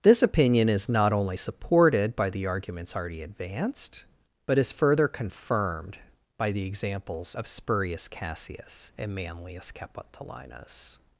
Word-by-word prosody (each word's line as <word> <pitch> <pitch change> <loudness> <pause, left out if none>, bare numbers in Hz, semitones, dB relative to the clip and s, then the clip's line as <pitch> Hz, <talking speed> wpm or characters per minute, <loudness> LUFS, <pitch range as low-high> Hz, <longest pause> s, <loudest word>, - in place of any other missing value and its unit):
This 230 +4 +10
opinion 125 - +5
is 105 -1 +2
not 105 -3 +4
only 100 -3 -1
supported 155 - +4
by 100 -3 +1
the 95 +1 -5
arguments 90 -2 -5
already 85 -3 -6
advanced, 100 - -5 0.4
but 135 -2 +2
is 135 - +4
further 150 0 +4
confirmed 105 - -4 0.4
by 105 -2 -1
the 100 -2 -4
examples 100 -4 -4
of - - -5
Spurius 90 -5 -1
Cassius - - -6
and 100 -2 -7
Manlius 90 0 -6
Capitolinus. 65 +2 -11
100 Hz, 130 wpm, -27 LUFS, 90-120 Hz, 0.4 s, This